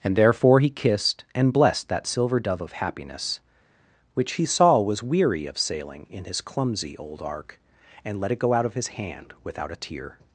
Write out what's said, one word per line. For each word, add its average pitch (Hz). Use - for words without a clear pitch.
And 95
therefore 120
he 143
kissed -
and 131
blessed 135
that 90
silver 123
dove 92
of 82
happiness, -
which 127
he 170
saw 165
was 104
weary 120
of 67
sailing 73
in 90
his 90
clumsy 101
old 76
ark, 76
and 101
let 98
it 120
go 123
out 120
of 117
his 123
hand 78
without 76
a 85
tear. 71